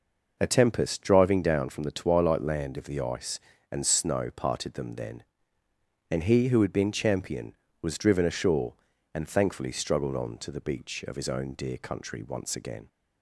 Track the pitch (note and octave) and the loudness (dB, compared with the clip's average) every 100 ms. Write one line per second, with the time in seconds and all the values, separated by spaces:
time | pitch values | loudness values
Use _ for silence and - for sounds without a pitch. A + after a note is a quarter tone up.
0 | _ _ _ _ - - A#2+ - D2 - | _ _ _ _ 2 4 4 2 -4 -4
1 | - F#2+ F#2 G2 E2 D2+ B1+ - D2 - | 6 6 8 4 2 2 -2 -6 -6 -4
2 | F2 F2 E2+ D#2+ C#2 D2+ C#2 C2 D2 C#2+ | 2 4 4 2 0 -4 -4 -8 -8 -6
3 | B1 A#1+ - - _ _ _ D2 C2+ - | -4 -6 -8 -10 _ _ _ -4 0 0
4 | E2+ B1+ A#1+ - C#2+ A#1+ C2+ - B1 A#1 | 0 -2 -4 -2 -2 -2 -6 -8 -8 -8
5 | A1+ A#1 - _ _ _ _ _ _ _ | -10 -12 -18 _ _ _ _ _ _ _
6 | _ E2+ E2+ A#2+ B2+ A#2+ G2 G2+ G2 G2+ | _ -2 4 4 6 4 4 2 0 0
7 | A2 F#2+ - C2 A1+ _ _ _ E2 - | 0 0 -2 -8 -8 _ _ _ -6 2
8 | G#2+ F#2 E2+ - G2 D2+ B1 - _ _ | 4 6 2 2 2 2 0 -8 _ _
9 | _ D#2+ D2+ G2+ G2+ - C2 - - D2+ | _ -8 -2 2 2 0 -8 -6 -2 0
10 | C#2+ C2 A#1+ A1+ - C#2+ D2+ B1+ - - | 0 -4 -6 -8 -10 -8 -6 -6 -8 -12
11 | - C2+ C#2 C2 C2+ C2+ C2 B1+ - - | -10 -8 -4 -4 -6 -6 -8 -8 -8 -10
12 | - A#1+ A1 B1 - - A#1+ A1 A1+ _ | -8 -12 -8 -8 -8 -10 -8 -12 -16 _
13 | _ _ | _ _